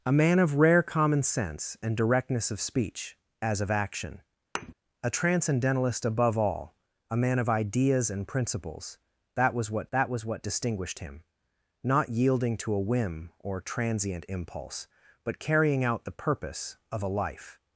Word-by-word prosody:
A 130 - 0
man 160 +5 +6
of 170 -6 +4
rare 160 +4 +8
common 155 -3 +2
sense 90 - -2
and 115 0 -2
directness 120 +1 +2
of 105 - -6
speech, - - -3 0.2
as 110 -2 -1
of 100 - -2
action; 105 -2 -3 0.8
a 120 - +1
transcendentalist 135 -9 +2
above 115 -1 +2
all, 100 -5 -1 0.3
a 115 - -4
man 125 +1 +2
of 120 - 0
ideas 120 +3 +2
and 100 0 -5
principles, 125 +1 -4 0.4
that 125 -1 +4
was 115 -3 -2
what 110 -1 -4
that 130 0 +2
was 120 -3 -4
what 110 -2 -6
distinguished 105 -3 -3
him. 70 +4 -13 0.6
Not 135 +3 +3
yielding 125 -1 +2
to 110 - -2
a 100 - +1
whim 95 -7 -2
or 95 -1 -5
transient 100 -4 -3
impulse, 90 -3 -8 0.4
but - - -4
carrying 155 -3 +3
out 120 -3 0
the - - -10
purpose - - -4
of 115 -2 -5
a 95 - -2
life. 100 0 -5
115 Hz, 160 wpm, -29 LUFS, 105-130 Hz, 0.8 s, rare